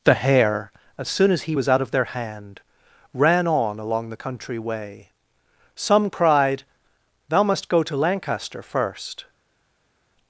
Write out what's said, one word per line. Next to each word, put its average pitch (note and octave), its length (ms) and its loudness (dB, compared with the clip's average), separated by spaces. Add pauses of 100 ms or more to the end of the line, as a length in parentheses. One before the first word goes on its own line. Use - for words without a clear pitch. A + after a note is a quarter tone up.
The C#3+ 120 6
hare, A2 560 2 (260)
as B2+ 100 -8
soon G3 240 2
as F3 120 -2
he D#3+ 120 -4
was C3+ 140 -2
out C3 140 2
of B2 100 -6
their C3 140 0
hand, G#2+ 560 -10 (520)
ran E3+ 340 4
on A#2 320 0
along A2+ 300 -4
the A2+ 80 -10
country B2+ 420 -8
way. G#2+ 500 -8 (680)
Some G#3 340 2
cried, C#3+ 540 2 (680)
"Thou F3+ 140 2
must G3 260 -2
go E3 140 4
to D3+ 140 -4
Lancaster C#3+ 680 -4
first." - 600 -4 (1040)